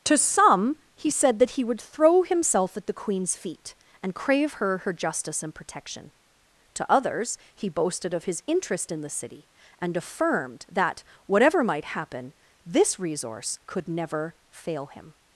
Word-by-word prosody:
To 300 - +6
some, 290 - +6 0.2
he 310 - -2
said 275 -6 +3
that 250 - +5
he 265 - -2
would 240 -2 -3
throw 320 +4 +5
himself 325 - +2
at 210 - -10
the 210 - -3
queen's 190 -6 -2
feet, 175 -5 -12 0.3
and 190 -1 -5
crave 285 +2 +1
her 190 -3 -1
her 195 +1 -4
justice 160 -1 -3
and 155 0 -9
protection; - - -13 0.6
to - - -5
others, - - +2 0.2
he 205 - -6
boasted 180 +1 -2
of 170 - -5
his 175 -2 -4
interest 300 - -1
in 155 -3 -6
the 145 - -10
city, 145 +2 -8 0.3
and 175 0 -4
affirmed 320 - -2
that, - - 0 0.2
whatever 275 - +6
might 155 -10 -2
happen, 130 -4 -8 0.3
this 340 - +3
resource 145 - -5
could 185 - -7
never 165 -1 -5 0.2
fail 155 -5 -8
him. 160 +2 -21
185 Hz, 165 wpm, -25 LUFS, -, 0.6 s, To